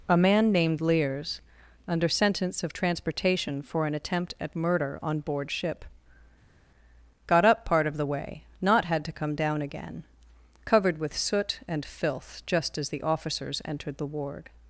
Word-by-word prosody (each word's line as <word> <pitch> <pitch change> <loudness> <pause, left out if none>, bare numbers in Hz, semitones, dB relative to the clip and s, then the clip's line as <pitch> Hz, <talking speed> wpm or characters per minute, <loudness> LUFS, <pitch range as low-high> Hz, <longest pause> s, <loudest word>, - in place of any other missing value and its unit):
A 175 - +7
man 205 +5 +6
named 165 -4 +3
Lears, 155 -2 0 0.5
under 170 -1 +1
sentence 185 0 +1
of 170 - -4
transportation 175 -3 0
for 160 +2 -2
an 150 0 -2
attempt 175 +3 -3
at 155 - -7
murder 165 -4 0
on 155 -1 -2
board 145 -1 -4
ship, - - -3 1.4
got 170 +1 +6
up 225 +1 +6
part 160 -2 +4
of 150 0 -2
the 150 -1 -1
way, 145 +1 -6 0.2
not 215 +5 +5
had 165 -3 -1
to 160 - -7
come 150 -1 -4
down 150 0 0
again 140 - -9 0.6
covered 190 -7 +4
with 155 -2 -5
soot 205 -1 0
and 155 -4 -4
filth 150 -6 -5
just 165 -5 0
as 150 -2 -3
the 145 - -5
officers 160 -2 -2
entered 145 -2 -7
the 150 - -4
ward. 140 -1 -8
160 Hz, 165 wpm, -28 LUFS, 150-175 Hz, 1.4 s, A